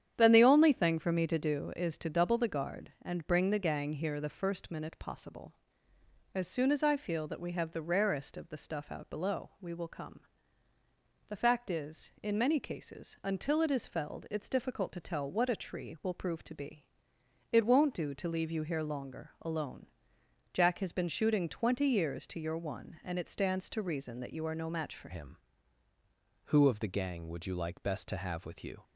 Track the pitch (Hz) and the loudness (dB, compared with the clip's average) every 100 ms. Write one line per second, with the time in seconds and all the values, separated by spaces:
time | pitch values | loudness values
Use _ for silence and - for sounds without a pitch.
0 | _ - 226 226 240 294 311 - 165 165 | _ 6 8 10 10 10 8 6 2 2
1 | 175 170 165 160 151 147 170 - 170 - | 2 2 2 2 0 0 -2 -4 -4 -2
2 | 165 160 175 233 226 143 139 - - _ | -2 2 2 2 0 0 -4 -8 -14 _
3 | - 175 - 175 185 208 175 147 147 151 | -6 -6 2 2 4 2 0 0 -2 -2
4 | 156 147 147 - 190 190 - 156 156 - | -2 -2 -4 -2 -2 -2 -6 -6 -8 -8
5 | - - - - - _ _ _ _ _ | -8 -8 -10 -12 -14 _ _ _ _ _
6 | - - _ 185 180 - 262 285 302 285 | -20 -20 _ -4 -2 2 2 4 2 2
7 | - 165 151 - 175 175 165 165 160 180 | 0 -4 -2 -6 -4 -2 -2 -4 0 2
8 | 208 143 - - 151 151 - 151 - 147 | 2 0 -4 -10 -10 -10 -6 -6 -6 -10
9 | - 151 185 185 - _ 175 170 165 - | -8 -4 -2 -4 -6 _ -8 -6 -8 -8
10 | 143 - _ _ _ _ _ _ _ _ | -12 -14 _ _ _ _ _ _ _ _
11 | _ _ _ 208 240 240 - 165 147 160 | _ _ _ 0 2 2 -2 -4 -4 -10
12 | - _ 208 208 254 311 - 139 - - | -14 _ -4 0 2 0 -2 -10 -10 -12
13 | - - - 196 - 311 320 269 - 165 | -14 -8 -4 -2 0 2 2 0 -2 -4
14 | 147 - - 208 - 262 254 - 190 180 | -4 -8 -6 -8 -2 -2 -2 -4 -4 -4
15 | - 156 143 185 254 - - 151 120 156 | -4 -4 -2 -2 -2 -2 -6 -8 -10 -6
16 | 185 175 175 165 - 165 143 151 _ _ | -6 -4 -4 -4 -8 -10 -10 -12 _ _
17 | _ _ _ _ _ 226 214 254 302 - | _ _ _ _ _ 4 6 6 6 2
18 | 147 139 170 165 160 165 156 165 151 147 | -4 -2 -2 -2 0 -2 -2 -2 -2 -4
19 | 139 127 156 _ 165 160 139 - - _ | -6 -12 -14 _ -4 -2 -4 -8 -18 _
20 | _ _ _ _ _ - 175 175 180 - | _ _ _ _ _ 2 2 2 -4 -2
21 | 175 - 220 214 170 - 233 247 285 233 | -2 0 2 2 -2 0 0 2 2 2
22 | 156 135 - 165 156 165 170 117 - 165 | 0 -2 -8 -6 -4 -4 -4 -8 -10 -12
23 | - 180 170 - 196 190 - 226 185 147 | -4 -4 -4 -2 0 0 -2 -4 -2 -4
24 | 135 120 123 160 160 160 165 170 151 - | -4 -8 -6 -4 -4 -4 -4 -4 -6 -10
25 | - 90 69 - _ _ _ _ _ _ | -10 -10 -10 -16 _ _ _ _ _ _
26 | _ _ _ _ - 147 143 107 101 98 | _ _ _ _ 2 6 6 4 -2 -2
27 | 92 85 82 82 92 90 85 - 104 95 | -2 -4 -6 -6 -2 -2 -2 -2 -4 -2
28 | - 92 92 85 82 - 69 52 - | -2 -4 -4 -4 -6 -10 -10 -12 -16